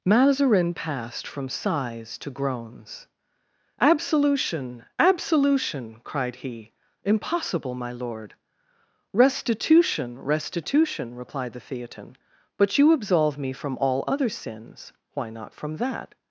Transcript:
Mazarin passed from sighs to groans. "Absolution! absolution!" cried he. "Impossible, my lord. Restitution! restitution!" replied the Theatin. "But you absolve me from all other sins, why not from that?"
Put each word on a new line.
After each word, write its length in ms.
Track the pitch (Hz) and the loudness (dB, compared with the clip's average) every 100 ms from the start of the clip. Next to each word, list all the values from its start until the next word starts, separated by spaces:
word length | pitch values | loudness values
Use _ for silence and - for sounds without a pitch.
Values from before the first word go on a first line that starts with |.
Mazarin 680 | 180 220 269 269 277 196 170 | 4 6 6 4 4 4 2
passed 540 | 170 170 135 117 - - | -2 -4 -4 -6 -10 -10
from 200 | - 131 | -8 -6
sighs 680 | - 202 160 127 117 113 - | -4 -2 -2 -2 -6 -12 -10
to 140 | 151 | -10
groans. 760 | 127 139 123 113 123 110 - - _ _ _ _ _ _ _ | -4 -2 -2 -8 -16 -18 -18 -20 _ _ _ _ _ _ _
"Absolution! 1040 | 277 320 - 302 285 277 - 160 127 127 - - | 4 4 2 2 2 2 -2 -4 -4 -8 -12 2
absolution!" 1040 | 330 359 - 302 277 277 - 139 113 113 | 2 2 2 2 4 2 0 -6 -8 -12
cried 340 | - 147 123 117 | -6 -2 -2 -4
he. 340 | 131 117 107 _ _ _ | -8 -8 -14 _ _ _
"Impossible, 720 | 190 214 - 339 - - 131 | 0 0 0 -4 -2 -4 -4
my 160 | 127 120 | -6 -6
lord. 420 | 123 123 110 110 - _ _ _ _ _ _ _ | -4 -6 -6 -10 -16 _ _ _ _ _ _ _
Restitution! 1040 | 196 262 - - 226 - 320 339 - 123 120 | 4 4 4 -2 -2 6 6 6 -2 -6 -6
restitution!" 960 | 131 151 - 175 - 285 320 - 120 | 0 0 0 -6 0 2 2 -2 -6
replied 400 | 123 120 143 123 | -6 -6 -4 -4
the 60 | 120 | -8
Theatin. 580 | - 123 120 - 113 131 _ _ _ _ | -8 -8 -8 -12 -14 -18 _ _ _ _
"But 220 | 202 - | 2 6
you 140 | 294 | 6
absolve 440 | 311 208 175 151 139 | 4 4 4 4 0
me 160 | 131 | -6
from 240 | 131 143 - | -4 -4 0
all 260 | 135 131 - | 0 0 0
other 200 | 277 262 | 0 0
sins, 640 | - - 110 113 - - _ _ | -2 -10 -10 -14 -18 -20 _ _
why 160 | - 113 | -6 -6
not 240 | 113 110 | -8 -12
from 240 | - 151 156 | -8 -8 -4
that?" 380 | 254 - - _ _ | -4 -4 -10 _ _